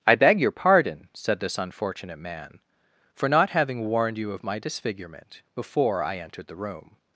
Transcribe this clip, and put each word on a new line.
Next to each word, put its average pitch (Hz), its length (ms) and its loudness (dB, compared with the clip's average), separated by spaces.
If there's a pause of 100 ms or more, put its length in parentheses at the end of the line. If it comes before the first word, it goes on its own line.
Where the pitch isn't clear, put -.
"I 113 80 8
beg 165 260 6
your 113 100 2
pardon," 101 600 2
said 98 280 -4
this 98 180 -4
unfortunate 92 580 -8
man, 80 420 -12 (540)
"for - 160 -2
not 160 220 4
having 131 340 0
warned 113 320 0
you 107 140 -6
of 98 100 -8
my 104 160 -6
disfigurement, 98 840 -10 (100)
before 113 480 0
I 90 160 -4
entered 82 300 -14
the 82 80 -14
room. 92 420 -12 (180)